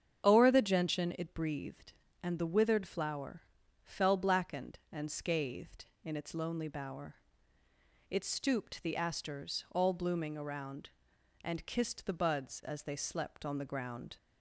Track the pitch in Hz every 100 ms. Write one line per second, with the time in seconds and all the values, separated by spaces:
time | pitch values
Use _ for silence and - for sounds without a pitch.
0 | _ _ 202 214 254 262 208 185 180 -
1 | 175 - 170 - 160 151 87 - - _
2 | _ _ 180 170 165 190 220 214 185 -
3 | 151 147 139 160 _ _ _ _ - -
4 | 190 190 190 185 180 143 - - _ 151
5 | 151 - - 165 139 92 160 - - _
6 | 160 151 - 160 160 165 156 143 135 135
7 | 147 - _ _ _ _ _ _ _ _
8 | _ 190 - - - 247 - - 170 -
9 | 170 156 - 143 156 - - 180 185 175
10 | 175 175 156 151 147 143 135 139 - _
11 | _ _ _ _ - 170 - - 240 -
12 | - 170 170 147 131 - - 147 - 143
13 | - 170 156 - 147 143 139 135 123 120
14 | 107 - _ _